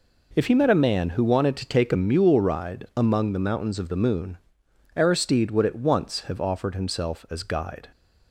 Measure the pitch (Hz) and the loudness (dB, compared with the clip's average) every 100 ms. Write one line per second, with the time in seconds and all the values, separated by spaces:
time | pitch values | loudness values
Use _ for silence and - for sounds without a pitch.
0 | _ _ _ - 147 247 285 185 131 98 | _ _ _ -4 2 2 4 4 4 2
1 | 87 85 117 123 143 135 - 123 110 92 | 0 0 2 4 2 -2 0 0 2 0
2 | 95 151 190 135 95 80 87 90 - - | 2 4 4 4 2 -2 -6 -12 -8 0
3 | 113 107 107 95 95 110 107 98 85 90 | 2 2 0 -2 -2 -2 -4 -6 -4 -2
4 | 120 92 95 87 _ _ _ _ _ - | 0 0 -6 -12 _ _ _ _ _ -2
5 | 165 175 - 127 110 107 107 117 143 117 | 0 0 0 0 2 2 0 0 0 0
6 | - - - 95 95 92 98 92 92 - | -2 -10 -8 -4 -2 -2 -4 -4 -4 -4
7 | 85 82 - 82 - 80 87 - - _ | -6 -8 -10 -12 -6 -6 -6 -12 -18 _
8 | _ _ _ | _ _ _